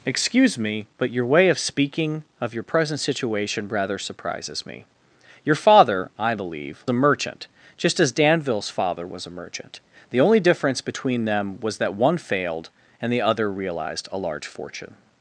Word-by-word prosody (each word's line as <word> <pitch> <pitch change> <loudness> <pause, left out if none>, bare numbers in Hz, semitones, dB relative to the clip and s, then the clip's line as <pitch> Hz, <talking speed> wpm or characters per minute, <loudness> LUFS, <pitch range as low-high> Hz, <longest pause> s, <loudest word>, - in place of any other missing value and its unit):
"Excuse 255 - +3
me, 105 -1 -4
but 125 - -2
your 125 0 -2
way 165 +8 +7
of 155 -6 +2
speaking 155 +2 -2 0.2
of 120 -2 -6
your 115 - -6
present 155 -3 0
situation 110 -7 -3
rather 100 -1 -3
surprises - - -7
me. - - -16 0.6
Your 155 +2 +4
father, 180 - +6
I 115 - 0
believe, 85 -9 -9
a 125 - +1
merchant, 140 +2 +1 0.3
just 175 0 +1
as 160 -8 +4
Danville's 150 -6 +2
father 85 +1 -4
was 90 0 -10
a 85 - -15
merchant; 85 -1 -12 0.3
the 125 - +1
only 220 +10 +7
difference 165 - +2
between 125 -4 -3
them 100 -3 -3
was 110 -1 -4
that - - -2
one 145 - +3
failed 85 - -4 0.3
and 115 +1 -2
the 120 0 +1
other 110 -2 +1
realized 95 -3 -6
a - - -6
large - - -6
fortune. - - -13
120 Hz, 170 wpm, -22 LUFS, 100-150 Hz, 0.6 s, way